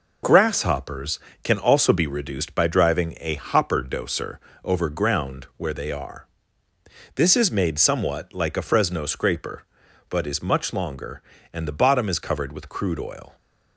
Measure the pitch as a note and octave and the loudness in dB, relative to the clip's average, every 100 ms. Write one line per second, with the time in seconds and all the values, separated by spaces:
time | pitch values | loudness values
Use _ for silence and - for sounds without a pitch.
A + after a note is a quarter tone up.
0 | _ _ - E3+ A3 - - C#2 - C2+ | _ _ 6 6 6 0 0 -2 -2 -8
1 | C#2+ - - - - G#2+ A2 C#3 - F2+ | -8 -8 -12 -10 -2 2 4 6 6 4
2 | D2+ C#2+ C#2+ C#2 - - E2+ F#2 E2+ E2+ | 2 -2 -6 -8 -4 0 2 4 4 4
3 | E2 - D#2+ D2+ - D3+ D3 D2+ C2 C#2 | -2 -6 -6 -6 2 0 2 -2 -2 -6
4 | A#1 - G1+ G1+ - - - F2+ E2 D2+ | -6 -6 -8 -10 -20 -12 -2 0 0 0
5 | A2 F#2+ C#2 C2+ - _ E2 C#2+ D2 C#2+ | 0 0 -2 -10 -16 _ -6 -4 -6 -6
6 | C#2 - - _ _ _ _ _ - - | -8 -14 -20 _ _ _ _ _ -20 -20
7 | - - F3+ B3+ G3+ A2 E2+ D2+ - C#3 | -12 0 2 4 2 2 0 2 0 2
8 | D#2 D2 - F#2 E2 F#2 - A2+ F#2 E2+ | -2 -4 -8 -4 -2 -2 2 2 2 -2
9 | D2 - G#2 E2+ - - _ _ _ _ | -4 -2 0 0 -6 -12 _ _ _ _
10 | _ F2 D#2 C#2+ F2+ D#3 - G#2+ E2+ C#2 | _ -4 -2 -4 -2 -2 -2 -4 -4 -6
11 | A#1 C#2+ _ - _ E2 D#2+ D2 B2+ C3 | -10 -12 _ -20 _ -6 -6 2 4 4
12 | G#2+ E2+ - D2 C#2+ D2 - - G2 D2+ | 0 -4 -2 -4 -4 -8 -10 -4 -2 -2
13 | A1 G1+ - _ _ _ _ | -6 -10 -18 _ _ _ _